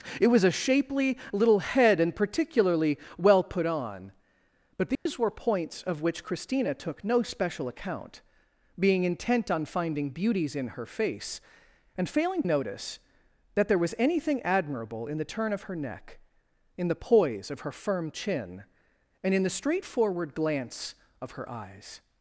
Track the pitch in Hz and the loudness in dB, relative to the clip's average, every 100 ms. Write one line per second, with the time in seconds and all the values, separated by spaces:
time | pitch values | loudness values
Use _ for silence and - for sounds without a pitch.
0 | - - 233 233 180 - - 269 277 277 | -14 2 6 6 4 2 2 2 2 0
1 | 269 254 - 202 226 202 - 269 233 175 | 0 -2 -6 2 4 4 4 6 6 6
2 | 165 - 202 - 320 240 190 165 156 147 | 2 2 -2 0 2 4 4 4 2 0
3 | - - 185 196 185 185 165 160 117 95 | -6 2 6 6 4 -2 -2 -2 -6 -10
4 | 98 _ _ _ _ _ _ - 185 269 | -16 _ _ _ _ _ _ -6 -4 -2
5 | 320 - 220 - - 196 160 - - 156 | -6 -2 -2 0 -2 0 -2 -8 -6 -2
6 | 165 165 - 170 - 262 202 135 170 143 | -2 -2 -8 -8 -2 -2 0 -2 -8 -8
7 | 202 247 - - 180 - 127 - 202 139 | 0 0 0 -2 -4 -2 -8 -6 -8 -8
8 | - - _ _ _ _ _ - 196 190 | -10 -18 _ _ _ _ _ 0 2 4
9 | 180 175 - 247 208 165 151 185 170 147 | 2 -2 0 0 2 -2 -2 -2 -2 -2
10 | 143 131 214 190 147 143 123 123 113 - | -4 -2 0 0 -2 -4 -6 -8 -10 -4
11 | 214 101 - - _ - _ _ _ - | -2 -4 -10 -14 _ -20 _ _ _ -6
12 | 180 294 339 381 190 147 113 98 - - | -2 0 0 -2 0 0 -2 -8 -12 -14
13 | _ _ _ _ _ - 208 190 170 - | _ _ _ _ _ 0 4 4 2 2
14 | 254 349 - 269 - 190 147 131 110 113 | 2 2 0 0 2 0 0 -6 -6 -6
15 | 117 156 151 - 220 202 - 175 135 95 | -6 -4 -4 -4 -4 -4 -6 -8 -6 -10
16 | - - _ _ _ _ _ - 175 160 | -14 -20 _ _ _ _ _ -4 -2 -2
17 | - 226 156 104 - 143 147 - - 185 | 4 6 6 -2 -8 -8 -8 -6 -4 -2
18 | 160 - - 160 92 92 - _ _ _ | -4 -6 -4 -4 -4 -12 -18 _ _ _
19 | _ _ 190 190 190 - 277 359 - - | _ _ 0 2 0 -2 -2 -2 -4 0
20 | 214 175 160 156 156 143 117 - - - | 0 0 -6 -2 -2 -2 -6 -10 -14 -14
21 | _ _ 131 - - 117 98 98 - - | _ _ -12 -10 -10 -10 -12 -16 -20 -20
22 | _ _ | _ _